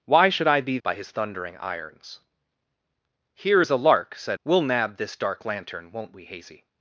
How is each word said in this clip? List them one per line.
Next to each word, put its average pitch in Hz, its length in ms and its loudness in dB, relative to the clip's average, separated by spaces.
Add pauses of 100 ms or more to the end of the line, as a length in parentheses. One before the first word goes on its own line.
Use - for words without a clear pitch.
Why 165 240 6
should 170 180 0
I 143 140 4
be 131 220 -2
by 90 120 -2
his 98 160 -14
thundering 92 460 -6
irons? 82 640 -12 (1120)
'Here 196 280 2
is 156 120 2
a 135 60 4
lark,' 127 380 4
said - 300 -8
'we'll 175 180 2
nab 120 340 -2
this 104 200 -8
dark 98 280 -4
lantern 90 480 -10
won't 110 220 -12
we, 92 100 -20
Hazy?' 82 400 -18 (160)